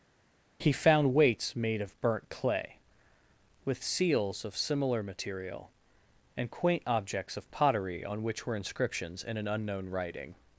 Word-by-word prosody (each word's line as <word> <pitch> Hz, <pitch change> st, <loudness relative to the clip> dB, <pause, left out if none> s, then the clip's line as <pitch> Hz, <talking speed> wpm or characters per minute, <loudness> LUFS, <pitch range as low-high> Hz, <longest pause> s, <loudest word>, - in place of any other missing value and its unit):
He 150 Hz, -, +5 dB
found 145 Hz, -2 st, +6 dB
weights 125 Hz, -9 st, +5 dB
made 110 Hz, -2 st, -1 dB
of 100 Hz, -1 st, -9 dB
burnt 115 Hz, -3 st, 0 dB
clay, -, -, -2 dB, 0.9 s
with 130 Hz, -2 st, -2 dB
seals 130 Hz, -, +2 dB
of 105 Hz, -, -8 dB
similar 135 Hz, -6 st, +1 dB
material, 95 Hz, -1 st, -8 dB, 0.7 s
and 120 Hz, -1 st, -3 dB
quaint 175 Hz, -2 st, +1 dB
objects 110 Hz, -5 st, -2 dB
of -, -, -13 dB
pottery 90 Hz, -3 st, +1 dB
on 105 Hz, +2 st, -5 dB
which 110 Hz, -1 st, -4 dB
were 120 Hz, -3 st, -2 dB
inscriptions 90 Hz, -2 st, -3 dB
in 115 Hz, -2 st, -5 dB
an 105 Hz, -1 st, -4 dB
unknown 105 Hz, -3 st, -3 dB
writing. 90 Hz, -2 st, -6 dB
110 Hz, 140 wpm, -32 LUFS, 95-125 Hz, 0.9 s, found